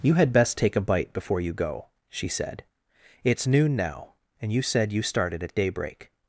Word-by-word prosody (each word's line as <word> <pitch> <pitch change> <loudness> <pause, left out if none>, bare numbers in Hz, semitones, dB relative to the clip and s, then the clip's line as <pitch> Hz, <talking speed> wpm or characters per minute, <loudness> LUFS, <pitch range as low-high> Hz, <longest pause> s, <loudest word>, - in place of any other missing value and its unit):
"You 155 +5 +5
had 165 -8 +5
best 120 -1 +5
take 105 -3 +2
a 105 - +3
bite 95 - 0
before - - -2
you 85 -1 -3
go," - - -5 0.2
she - - -5
said. - - -4 0.6
"It's 125 +1 +2
noon 140 +2 +4
now, 90 - -5 0.3
and 110 - -4
you 125 +4 +2
said 115 -5 +1
you 105 +1 0
started 90 -5 -1
at 85 - -9
daybreak. 95 -4 -3
110 Hz, 200 wpm, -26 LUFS, 95-130 Hz, 0.6 s, You